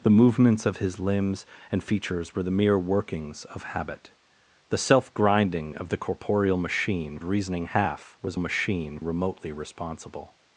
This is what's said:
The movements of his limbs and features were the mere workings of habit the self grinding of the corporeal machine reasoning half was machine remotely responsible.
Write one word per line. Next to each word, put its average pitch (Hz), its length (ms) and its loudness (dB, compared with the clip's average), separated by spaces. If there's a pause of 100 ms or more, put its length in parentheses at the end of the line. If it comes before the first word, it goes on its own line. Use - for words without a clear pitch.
The 113 60 6
movements 113 560 6
of 101 120 0
his 95 220 -4
limbs 98 460 -2 (260)
and 95 120 0
features 92 520 -4
were 95 80 -2
the 90 80 -2
mere 101 280 4
workings 87 680 -4
of - 180 -12
habit - 480 -8 (600)
the - 60 0
self - 360 2
grinding 98 640 2
of 90 140 -10
the 98 80 -2
corporeal 98 600 0
machine 82 640 -4
reasoning 92 460 -2
half 92 540 -2
was 95 160 -6
machine 82 640 -4
remotely 82 520 -4
responsible. 76 840 -12 (220)